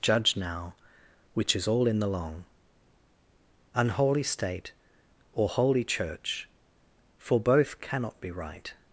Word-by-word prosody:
Judge 110 0 +5
now 85 -2 -6 0.6
which - - +3
is 95 0 -2
all 120 +3 +3
in 110 -2 +2
the 105 - 0
long, 85 -3 -5 1.3
unholy 135 +4 +3
State 90 -8 -3 0.6
or - - +1
holy 125 0 +3
Church - - -3 0.7
for 120 - +2
both 130 +5 +4
cannot 125 -5 -5
be 90 - -8
right. 85 -3 -10
110 Hz, 120 wpm, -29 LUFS, 90-125 Hz, 1.3 s, Judge